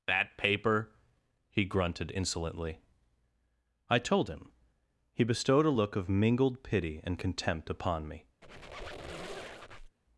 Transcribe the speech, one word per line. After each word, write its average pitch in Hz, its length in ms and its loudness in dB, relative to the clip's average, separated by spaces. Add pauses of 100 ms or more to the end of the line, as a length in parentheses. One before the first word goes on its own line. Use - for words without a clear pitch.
"That 95 280 0
paper?" 107 600 2 (560)
he 113 120 2
grunted 90 520 0
insolently. 82 640 -4 (1080)
I 120 100 4
told 175 300 2
him. 80 240 -12 (640)
He 123 100 4
bestowed 135 400 4
a 147 140 4
look 104 180 0
of 95 140 -2
mingled 120 560 2
pity 82 400 -2
and 87 120 -2
contempt 87 540 -4
upon 80 380 -2
me. 76 160 -14 (1900)